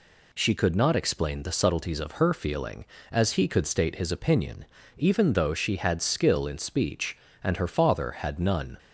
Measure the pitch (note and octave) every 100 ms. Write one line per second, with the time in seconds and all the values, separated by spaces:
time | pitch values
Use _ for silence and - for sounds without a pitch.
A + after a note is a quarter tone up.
0 | _ _ _ - - G#2 F#2+ F2 C#3 E3
1 | - - D2+ C#2+ D2 - G2+ E2+ F2+ D2+
2 | D2+ - E3+ E3 D2+ C#2+ A#1+ G1+ - -
3 | - - A2+ - F#3 - D#2 - E2 -
4 | F2 F2+ - D3 C#2+ - - - - -
5 | F3+ G3+ F#3+ F#2+ D2+ D#2 - F#2+ F#2+ E2
6 | - - D#3+ D#2 C#2+ D2 - C#3+ E2 -
7 | - - - _ G2 F2 F2 - E3 G#2
8 | B1 - D2+ D2+ F2+ F2 C2 - _